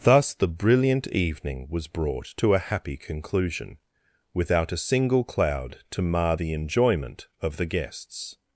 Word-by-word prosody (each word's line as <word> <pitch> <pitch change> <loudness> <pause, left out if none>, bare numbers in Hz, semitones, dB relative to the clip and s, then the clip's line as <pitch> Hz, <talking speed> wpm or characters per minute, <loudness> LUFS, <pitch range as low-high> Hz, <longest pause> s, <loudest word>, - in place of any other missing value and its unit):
Thus 135 +3 +7
the 95 - +1
brilliant 125 +10 +4
evening 75 -8 -3
was 85 -1 -4
brought 80 -1 -4
to - - +5
a - - +4
happy 70 - -5
conclusion 85 +3 -4 0.6
without 85 -1 +1
a 90 - -3
single 130 - +3
cloud 70 - -1
to - - -3
mar 85 -2 +2
the 80 -1 -2
enjoyment 80 - +1
of 75 -2 -3
the 90 - -1
guests. 80 - -6
85 Hz, 145 wpm, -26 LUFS, 80-105 Hz, 0.6 s, Thus